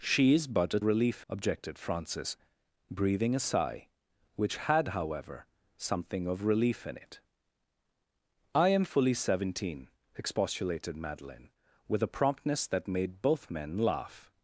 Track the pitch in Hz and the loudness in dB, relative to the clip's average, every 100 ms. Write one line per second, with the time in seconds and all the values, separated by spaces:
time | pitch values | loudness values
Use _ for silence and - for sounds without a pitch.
0 | - - 131 151 147 98 87 107 107 107 | 0 4 6 6 4 0 2 2 2 4
1 | 120 - - 101 101 85 - 73 - 85 | 2 0 -10 -4 -2 -2 -8 -10 -4 -4
2 | 82 - - - _ _ _ _ _ 92 | -4 -6 -6 -10 _ _ _ _ _ 0
3 | 98 98 113 131 - 92 73 57 _ _ | 2 2 0 0 0 0 0 -6 _ _
4 | _ _ _ - 104 - - 156 156 92 | _ _ _ -4 -2 -2 2 2 2 -2
5 | 80 76 67 67 - _ _ _ - 90 | -4 -6 -8 -16 -16 _ _ _ -4 -4
6 | - 98 87 92 104 107 120 110 - 67 | -2 -4 -2 -2 2 2 2 0 -8 -12
7 | - - _ _ _ _ _ _ _ _ | -16 -20 _ _ _ _ _ _ _ _
8 | _ _ _ _ _ 147 180 196 190 143 | _ _ _ _ _ 4 4 4 2 2
9 | 127 123 - 92 95 90 95 71 64 _ | 4 2 0 0 0 -2 -6 -6 -14 _
10 | _ - - - 98 - 92 82 - 78 | _ -10 -6 -2 -2 -2 -4 -4 -6 -8
11 | 78 71 69 60 62 _ _ _ - 107 | -8 -8 -12 -16 -20 _ _ _ -4 0
12 | 107 - 139 139 151 147 - 92 - 92 | 0 2 0 2 -4 -4 -2 -4 0 -2
13 | 92 95 135 156 - 82 73 90 110 73 | -2 0 0 0 -2 -8 -4 0 0 0
14 | 60 - - _ | -6 -16 -20 _